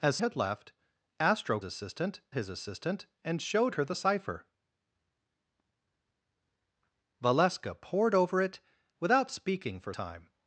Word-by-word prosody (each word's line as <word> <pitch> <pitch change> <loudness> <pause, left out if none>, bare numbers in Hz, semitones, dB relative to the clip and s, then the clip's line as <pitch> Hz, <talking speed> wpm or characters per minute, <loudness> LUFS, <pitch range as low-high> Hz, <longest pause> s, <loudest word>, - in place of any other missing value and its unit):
As 145 -2 +4
had 235 +2 0
left, - - -3 0.5
Astro 210 - +3
assistant 130 - -5
his 110 -8 -3
assistant 160 - -5 0.2
and 165 -1 -2
showed 235 +4 +2
her 145 -1 +1
the 180 - -4
cipher. 195 0 0 2.7
Valeska 165 +10 +3
pored 215 +4 +2
over 185 0 +5
it 190 0 -1 0.4
without 255 +9 +5
speaking 190 - -4
for - - -9
time. 85 -1 -9
180 Hz, 115 wpm, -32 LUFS, 125-200 Hz, 2.7 s, over